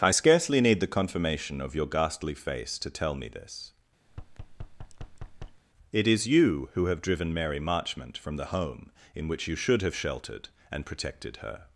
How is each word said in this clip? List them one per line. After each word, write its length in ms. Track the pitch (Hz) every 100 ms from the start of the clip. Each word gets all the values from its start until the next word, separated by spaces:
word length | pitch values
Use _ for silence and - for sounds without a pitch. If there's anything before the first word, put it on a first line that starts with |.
I 80 | 92
scarcely 520 | 95 156 165 - 139
need 180 | 120 101
the 160 | 92
confirmation 640 | 101 92 87 82 78 - 69
of 140 | 67
your 120 | 76 71
ghastly 460 | 78 80 - 78
face 460 | 71 - 64 57 -
to 100 | -
tell 260 | - 80
me 120 | 69 58
this. 460 | - - - - _ _ _ _ - - - - - - - - - - - - - - - _ _ -
It 140 | 107 107
is 200 | 110 110
you 420 | 156 143 73 67
who 140 | - 90
have 160 | 82
driven 320 | - 85 85
Mary 240 | 82 80 71
Marchmont 580 | 78 85 - - 62 -
from 200 | - 73
the 80 |
home 440 | 69 92 78 62 - _ -
in 120 | - 80
which 200 | 82 -
you 80 |
should 280 | 78 - 120
have 120 | 92
sheltered 540 | - 78 64 - 50 - _ _
and 160 | 76 73
protected 500 | 78 - - - -
her! 240 | 55 - -